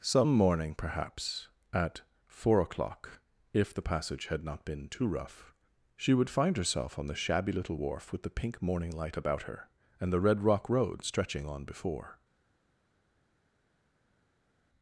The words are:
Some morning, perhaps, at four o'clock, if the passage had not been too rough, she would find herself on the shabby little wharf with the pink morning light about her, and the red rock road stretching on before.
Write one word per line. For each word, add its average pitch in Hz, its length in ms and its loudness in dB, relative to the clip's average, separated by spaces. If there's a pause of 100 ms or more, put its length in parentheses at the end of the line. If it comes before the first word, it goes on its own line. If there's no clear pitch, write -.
Some 143 300 6
morning, 87 400 4
perhaps, - 760 -6 (220)
at 85 300 0 (240)
four 110 340 4
o'clock, - 640 -4 (320)
if 101 180 4
the 95 120 -4
passage 80 420 -2
had 76 180 -4
not 76 220 -8
been 73 240 -6
too - 160 -4
rough, 73 480 -6 (420)
she - 200 4
would 127 140 2
find 156 280 2
herself 71 400 -2
on 71 80 -4
the 73 80 -4
shabby 90 380 0
little 90 260 -2
wharf 71 380 -4
with 92 100 -8
the 87 60 -6
pink - 320 -4
morning 87 320 -2
light 80 240 -6
about 73 260 -2
her, - 240 -12 (320)
and 92 140 0
the 90 80 4
red 104 200 6
rock 104 280 4
road 107 340 0
stretching 76 460 -4
on 71 160 -8
before. - 540 -8 (2750)